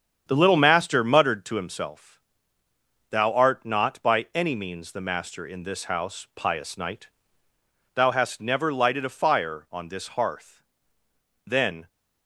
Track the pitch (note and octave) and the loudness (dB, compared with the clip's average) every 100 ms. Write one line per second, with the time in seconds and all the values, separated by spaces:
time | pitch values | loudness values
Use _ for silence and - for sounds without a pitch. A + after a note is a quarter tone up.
0 | _ _ _ C#3 F#3 E3+ D3 E3+ E3+ C3+ | _ _ _ 4 6 6 6 6 4 0
1 | A2+ D3 C#3 G#2+ - G#2+ F2 - D#2+ D2+ | 6 4 4 0 -4 -6 -6 -8 -10 -10
2 | - _ _ _ _ _ _ _ _ _ | -20 _ _ _ _ _ _ _ _ _
3 | _ A2 A2 A2 C3 C3 A2+ G#2+ A#2 - | _ 0 0 4 2 2 -4 0 0 0
4 | A#2+ A2+ A#2+ E3+ E3+ A#2 F#2 E2+ E2 G2+ | 0 0 0 -4 -4 -4 -8 -10 -12 -8
5 | F#2 F2+ E2 - D#2 F#2 F2+ F#2+ - F2 | -6 -6 -8 -14 -12 -10 -8 -8 -4 -4
6 | F2+ - - - F#2+ E2 C#2+ - F2 G#2+ | -4 -10 -18 -6 -4 -4 -8 -8 -8 -8
7 | - _ _ _ _ _ _ _ _ - | -18 _ _ _ _ _ _ _ _ 0
8 | B2+ B2 A#2+ - A2 C3+ D#3+ C3 B2 C3 | 2 2 -2 -4 -4 -2 -2 2 2 2
9 | C3 - D#3+ C3+ E2 D#2 _ F2+ E2+ F#2 | -6 -2 0 0 -2 -10 _ -12 -10 -10
10 | - - G#2+ D2+ - _ _ _ _ _ | -8 -4 -4 -4 -18 _ _ _ _ _
11 | _ _ _ _ - B2+ A#2 E2 D#2+ _ | _ _ _ _ -4 -2 -2 -4 -18 _
12 | _ _ | _ _